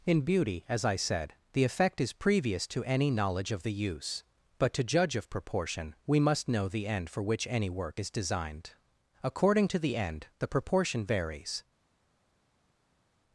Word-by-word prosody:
In 170 -3 +5
beauty, 155 - +1
as 120 -2 -1
I 100 - +3
said, - - -1 0.2
the 135 - +5
effect 185 +6 +2
is 130 - 0
previous 185 - +2
to 125 - -4
any 130 +3 +3
knowledge 100 -3 0
of 105 -6 -4
the 115 - -2
use; 100 -7 -4 0.3
but - - +3
to 135 - +1
judge 165 +5 +3
of 105 - -4
proportion, 80 -2 -5
we 150 +1 +6
must 150 0 +3
know 105 -6 +1
the 105 0 -4
end 95 -6 -2
for 110 - -5
which 110 +3 0
any 115 -5 0
work 95 +4 -5
is 100 - -3
designed. 85 -7 -4 0.5
According 195 +10 +4
to 185 - 0
the 150 -8 0
end, 85 -9 -4
the - - -1
proportion 170 - +1
varies. 85 -9 -2
115 Hz, 170 wpm, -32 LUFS, 95-145 Hz, 0.5 s, we